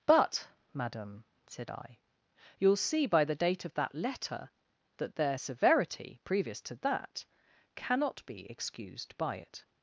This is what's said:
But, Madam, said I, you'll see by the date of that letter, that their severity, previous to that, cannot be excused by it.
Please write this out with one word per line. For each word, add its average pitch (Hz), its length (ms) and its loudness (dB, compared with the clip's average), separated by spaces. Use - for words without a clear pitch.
But, - 420 6
Madam, 110 500 -6
said - 240 -10
I, - 300 -12
you'll 196 180 6
see 302 300 0
by 165 180 6
the 147 100 0
date 175 300 0
of 160 100 -8
that - 200 -2
letter, 156 560 -6
that - 180 -4
their 139 220 0
severity, 190 880 0
previous 165 380 -2
to - 200 -12
that, - 440 -4
cannot - 500 -2
be 98 240 -12
excused - 680 -12
by 139 180 -4
it. - 280 -16